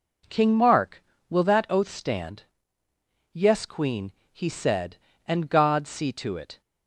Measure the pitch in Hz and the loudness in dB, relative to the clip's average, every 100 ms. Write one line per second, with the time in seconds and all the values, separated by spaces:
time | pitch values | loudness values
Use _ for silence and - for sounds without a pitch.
0 | _ _ _ - 220 220 240 170 95 - | _ _ _ 0 2 4 4 4 2 -10
1 | _ _ _ 175 180 208 214 190 202 - | _ _ _ 0 2 2 2 -2 -2 -6
2 | - 101 82 107 _ _ _ _ _ _ | -6 -6 -6 -14 _ _ _ _ _ _
3 | _ _ _ 165 202 220 - - 143 113 | _ _ _ 0 2 2 -4 -4 -2 -2
4 | 98 _ _ - 170 - 143 98 87 - | -8 _ _ -8 -8 -2 -2 -2 -6 -14
5 | _ _ - 170 156 160 151 151 147 - | _ _ -6 -4 2 2 4 0 -4 -8
6 | 143 - 113 85 73 - _ _ | -8 -6 -8 -8 -12 -20 _ _